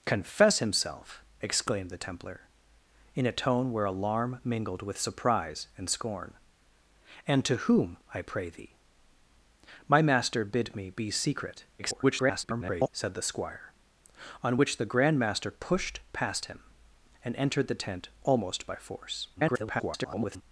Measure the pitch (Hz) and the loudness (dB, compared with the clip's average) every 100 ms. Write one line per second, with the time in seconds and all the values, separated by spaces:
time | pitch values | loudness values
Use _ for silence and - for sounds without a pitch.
0 | - 110 90 - 208 - 113 98 - 67 | 0 -2 -2 6 6 6 0 0 -2 -8
1 | - - - - 101 - - 104 92 87 | -16 -20 -20 -10 -2 -2 0 -2 -4 -10
2 | - 87 98 90 - _ _ _ _ _ | -10 -10 -12 -14 -18 _ _ _ _ _
3 | - - 123 - 135 123 131 113 101 95 | -8 0 0 2 2 2 2 0 0 0
4 | 104 110 120 127 123 117 107 113 101 98 | 0 0 -2 -4 -4 -2 -4 -4 -6 -4
5 | - - 123 110 80 78 - - 90 - | -6 0 2 2 0 -10 -14 -10 -4 -4
6 | 117 98 - - _ _ _ _ _ _ | -4 -6 -10 -16 _ _ _ _ _ _
7 | - - - 139 - 123 - 233 92 87 | -20 -10 0 2 2 0 4 4 4 -6
8 | _ 95 - 107 87 - - _ _ _ | _ -10 -6 -6 -6 -10 -18 _ _ _
9 | _ _ _ _ _ _ - - - 143 | _ _ _ _ _ _ -20 -20 4 6
10 | 156 127 - 123 101 120 113 107 95 95 | 8 4 4 -2 0 0 -2 -6 -8 -6
11 | 104 - 151 135 92 - - - 98 - | -4 -2 -2 -2 -6 -10 -20 -8 -6 4
12 | 135 - 131 92 - 117 120 90 131 - | 4 6 2 2 -2 -2 -2 0 0 0
13 | 104 92 - - 82 - - _ _ _ | -4 -2 -4 -4 -6 -8 -18 _ _ _
14 | - - - - 123 123 143 - 113 123 | -20 -20 -18 -4 0 4 2 2 0 4
15 | 147 151 110 101 104 - - 180 - - | 6 4 2 0 -6 -8 -2 0 0 -10
16 | - - 113 - - - - - - - | -10 -4 -2 -4 -8 -14 -18 -20 -20 -20
17 | _ - - 117 139 143 123 117 - 90 | _ -10 -8 -2 0 2 0 -2 -4 -8
18 | - - - 127 92 - - 85 - 98 | -10 -6 2 2 2 -6 -8 -10 -10 -12
19 | - - - - 156 123 110 120 101 76 | -10 -12 -12 0 0 2 -2 -2 -2 -4
20 | 135 98 107 92 - | -4 -2 -4 -6 -18